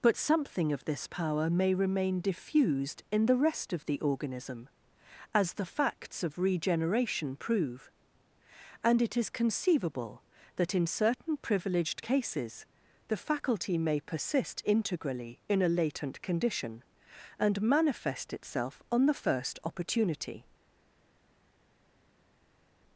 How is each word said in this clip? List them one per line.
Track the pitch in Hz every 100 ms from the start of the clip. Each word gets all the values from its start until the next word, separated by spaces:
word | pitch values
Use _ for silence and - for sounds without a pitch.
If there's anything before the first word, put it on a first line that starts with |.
But | 240 -
something | - 320 285 - 156
of | 143 -
this | 143 -
power | - 160 151 160
may | 175 190
remain | 185 190 190 190 185
diffused | 190 180 - 302 220 135 139 - _
in | 214 220
the | 254
rest | 302 - -
of | 170
the | - 147
organism, | 147 135 135 127 - 120 127 _ _ _ - - -
as | 214 185
the | - 185
facts | - 269 - - -
of | 165 180
regeneration | 185 180 190 165 165 220 247 - 143 135
prove, | - 226 139 123 - _ _ _ _ _ _ - - -
and | 233 240
it | 240 247
is | 220
conceivable | - 233 - - 302 175 131 113 113 _ - - -
that | 175
in | 185 170
certain | - 214 247 - 302
privileged | - 196 190 180 165 -
cases | - 269 - 156 117 - - _ _ _ -
the | 214
faculty | - 294 - 220 - 165
may | 160 151
persist | - 160 - 285 - -
integrally | - 214 - 175 143 127 120 120 -
in | 196
a | 180
latent | 170 160 - 139 -
condition | - 170 233 - 117 113 _ _ _ - - -
and | 214 196
manifest | 220 294 320 - 147 131 -
itself | - - 139 123 - _
on | 240
the | 277 277
first | 185 131 - -
opportunity. | 156 - 170 226 202 151 - - - _ _ _ _ _ _ _ _ _ _ _ _ _ _ _ _ _ _ _ _ _ _ _ _